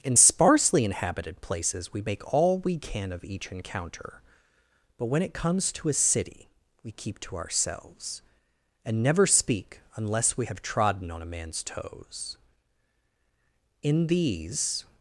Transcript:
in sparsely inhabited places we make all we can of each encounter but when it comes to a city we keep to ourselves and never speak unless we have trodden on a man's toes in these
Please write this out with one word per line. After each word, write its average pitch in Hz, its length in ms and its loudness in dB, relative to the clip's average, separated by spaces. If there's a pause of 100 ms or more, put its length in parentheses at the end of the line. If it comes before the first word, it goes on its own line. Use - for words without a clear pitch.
in 127 140 2
sparsely 180 680 8
inhabited 87 560 -4
places 87 500 -4
we 104 100 -4
make 104 320 -4
all 180 240 4
we 185 200 -2
can 98 340 -6
of 87 120 -8
each - 280 -8
encounter - 720 -10 (760)
but 117 100 -2
when 147 140 2
it - 120 -4
comes 180 400 0
to - 160 -2
a 139 40 0
city - 540 -2 (340)
we 113 100 -12
keep - 280 -10
to - 160 -12
ourselves - 840 -6 (640)
and 113 180 0
never 170 220 4
speak - 560 0 (140)
unless 110 420 0
we 120 80 -2
have 107 180 -6
trodden 98 480 0
on 82 140 -10
a 85 80 -10
man's 82 320 -8
toes - 760 -12 (1400)
in 156 240 4
these 147 800 -2 (160)